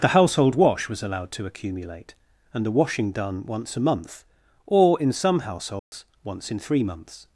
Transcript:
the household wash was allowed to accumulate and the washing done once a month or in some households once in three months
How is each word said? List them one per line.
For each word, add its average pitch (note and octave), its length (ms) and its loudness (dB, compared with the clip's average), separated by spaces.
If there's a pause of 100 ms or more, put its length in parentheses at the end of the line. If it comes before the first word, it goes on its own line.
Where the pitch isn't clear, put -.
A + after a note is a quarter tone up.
the - 140 2
household D3+ 400 6
wash C3 340 2
was G#2 140 -8
allowed F#2+ 300 -6
to G#2 120 -8
accumulate F2+ 680 -10 (400)
and A2+ 100 -2
the A2 60 0
washing A2+ 400 2
done F#2+ 340 -6
once A2+ 320 -8
a - 20 -4
month A#2+ 440 -2 (420)
or F#3 340 4
in C3+ 140 2
some F#3 280 0
households G2 640 -10 (180)
once F#2+ 260 -10
in A2 80 -4
three C3+ 260 0
months E2+ 520 -8